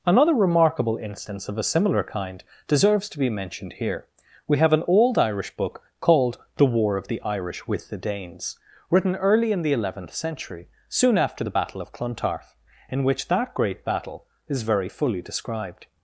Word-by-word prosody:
Another 265 - +6
remarkable 165 - +3
instance 105 -2 -8
of 105 +2 -5
a - - -1
similar 185 - +2
kind 95 -3 -7 0.2
deserves 205 +7 +4
to 145 - -12
be 135 -2 +2
mentioned 95 -6 -7
here. - - -4 0.4
We 145 - +3
have 160 +1 +5
an 155 +1 +4
old 225 +7 +5
Irish 100 -3 0
book - - -4 0.2
called 130 -8 +4 0.2
"The 145 - +7
War 110 -6 +2
of 95 0 -7
the 115 - -4
Irish 95 -4 -5
with - - -4
the - - -6
Danes," 95 -4 -6 0.3
written 185 +1 +3
early 215 +4 +3
in 195 -4 0
the 150 -3 +1
eleventh 100 -7 -4
century, 155 - -6 0.2
soon - - +4
after - - 0
the - - -1
battle - - -2
of - - -12
Clontarf, 120 -1 -5 0.4
in 135 +1 -1
which 135 +1 0
that 220 +9 0
great - - -1
battle - - -5 0.2
is 140 -5 -2
very 105 -4 0
fully 110 -2 -2
described. 110 0 -6
130 Hz, 180 wpm, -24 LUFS, 105-175 Hz, 0.4 s, The